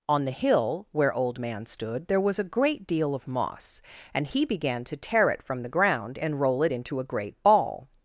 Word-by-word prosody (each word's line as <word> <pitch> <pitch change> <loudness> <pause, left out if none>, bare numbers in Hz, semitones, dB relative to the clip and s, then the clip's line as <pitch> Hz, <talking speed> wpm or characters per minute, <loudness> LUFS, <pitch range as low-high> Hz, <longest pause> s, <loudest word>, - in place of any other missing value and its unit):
On 145 -1 +3
the 130 - -2
hill 210 - +1
where 150 -2 +2
Old 125 -1 -2
man 115 -3 -6
stood 115 +6 -5
there 195 -1 +3
was 200 0 +2
a 200 -4 -4
great 275 -2 +1
deal 160 -5 0
of 125 - -10
moss, 130 -1 -2 0.3
and 140 +2 -1
he 275 - +1
began 145 - -2
to 150 +4 -5
tear 220 +8 +4
it - - -5
from 130 -2 -6
the 120 - -8
ground 125 - +2
and 150 -2 -2
roll 135 -1 +2
it 160 -3 +3
into 125 +2 -4
a - - -3
great 105 -5 -6
ball. 205 -9 +5
140 Hz, 225 wpm, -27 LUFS, 125-195 Hz, 0.3 s, ball